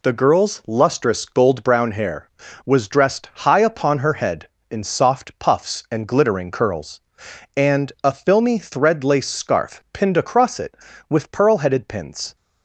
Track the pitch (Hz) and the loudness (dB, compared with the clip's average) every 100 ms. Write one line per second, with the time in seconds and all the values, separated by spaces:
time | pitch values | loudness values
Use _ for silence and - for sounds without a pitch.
0 | 135 113 131 170 202 - - 113 160 - | -2 2 4 4 2 -4 -6 2 2 2
1 | 123 107 - - 127 127 127 120 120 104 | -2 -2 -2 2 2 2 0 0 0 -4
2 | 101 76 _ _ - - - 135 104 143 | -6 -6 _ _ -20 -16 0 0 2 0
3 | 139 - - - 143 175 220 - 147 147 | 0 -2 -16 -4 2 4 2 0 -2 0
4 | 147 147 107 82 - _ _ 113 101 - | -2 -2 -4 -4 -12 _ _ -10 -8 0
5 | 127 135 - _ - 113 - - _ 110 | 0 0 -10 _ -2 -2 -4 -14 _ -8
6 | 107 131 139 95 90 - 110 82 76 - | -2 2 2 0 -6 -2 -2 -2 -10 -20
7 | _ _ - - - - 139 139 139 - | _ _ -20 -20 -8 -2 0 0 -4 -2
8 | 139 131 - 208 240 233 - 135 151 160 | -2 0 2 2 2 -2 -6 0 2 2
9 | 135 139 - - - 104 - - _ - | 0 0 0 -10 -2 -2 -2 -14 _ -2
10 | 196 170 - 240 247 - 80 _ - - | 0 0 0 0 0 -2 -12 _ -20 -20
11 | _ 147 - - 208 214 143 131 - 104 | _ -2 -2 0 2 2 0 -2 -4 -12
12 | 71 - - _ _ _ | -12 -14 -14 _ _ _